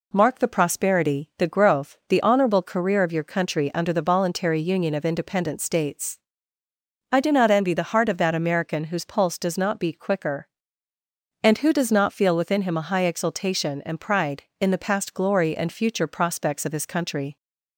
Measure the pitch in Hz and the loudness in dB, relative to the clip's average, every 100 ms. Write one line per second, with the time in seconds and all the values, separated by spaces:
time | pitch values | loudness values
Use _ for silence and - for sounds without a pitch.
0 | _ 196 226 - 233 - 175 - 190 185 | _ 2 2 2 -2 0 0 0 0 2
1 | 156 139 156 - 170 190 202 143 - - | 2 -2 -6 -4 -2 4 4 4 -2 -16
2 | _ 185 208 262 262 202 - 185 180 202 | _ 2 4 4 4 2 0 -4 0 2
3 | 175 160 151 202 165 165 143 170 170 170 | 0 -2 -4 -4 -2 -2 -2 -2 -2 0
4 | 160 180 185 - 175 160 160 190 165 147 | 2 2 2 0 0 0 0 0 0 0
5 | 165 165 165 190 165 143 - 170 147 - | -2 -2 -2 -2 -2 -4 -2 -2 -2 -6
6 | - - _ _ _ _ _ _ _ _ | -10 -10 _ _ _ _ _ _ _ _
7 | _ 262 294 285 226 202 185 160 165 220 | _ 0 4 4 6 4 2 -2 0 0
8 | 226 180 170 165 170 170 165 151 156 170 | 2 2 0 2 0 0 -2 -4 -4 -6
9 | - - 185 - 175 180 190 - 170 - | -4 0 0 0 -4 -2 -2 -2 -4 -6
10 | - 196 156 143 - _ _ _ _ _ | -4 -4 -2 -6 -10 _ _ _ _ _
11 | _ _ _ _ 220 220 294 294 233 214 | _ _ _ _ 2 4 2 0 2 2
12 | 196 - 190 170 175 202 185 160 156 190 | 0 2 0 2 0 -2 -2 -4 -2 -2
13 | 180 170 170 - 190 190 156 139 - 160 | -2 -2 -4 -4 -4 -4 -4 -6 -8 -10
14 | - 202 151 139 _ _ 190 185 - 196 | -2 -2 0 -6 _ _ 0 0 -2 -2
15 | - - 190 202 160 - 165 - 226 - | -4 -4 0 2 0 -2 -6 -2 -4 -2
16 | 160 - 170 - 156 143 156 151 - 175 | -6 -2 -4 -2 -4 -4 -6 -6 -4 -4
17 | 175 151 139 - _ _ _ | -4 -6 -8 -10 _ _ _